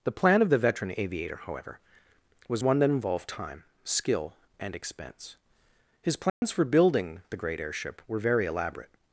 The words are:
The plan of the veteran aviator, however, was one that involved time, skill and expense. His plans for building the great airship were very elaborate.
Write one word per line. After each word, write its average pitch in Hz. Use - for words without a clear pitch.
The -
plan 190
of 214
the 143
veteran 113
aviator, 85
however, -
was 117
one 131
that 143
involved 101
time, 80
skill 80
and 98
expense. -
His 160
plans -
for 175
building 123
the 104
great 82
airship 76
were 110
very 113
elaborate. 85